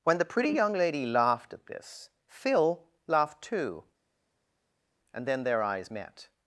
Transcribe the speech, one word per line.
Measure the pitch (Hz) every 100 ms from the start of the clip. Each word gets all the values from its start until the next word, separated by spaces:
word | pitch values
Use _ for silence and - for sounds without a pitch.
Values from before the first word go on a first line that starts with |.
When | - 175
the |
pretty | 170 - 247
young | 302 214
lady | 196 175 147 123
laughed | 120 120 120 -
at | - -
this, | - - - - _ _
Phil | - 262 247 160 170 _ _ -
laughed | 156 151 -
too, | - 208 127 80 _ _ _ _ _ _ _ _ _ _ _ _ _
and | 113 123
then | 131
their | 127 117
eyes | 104 98 90
met. | 110 85 - - _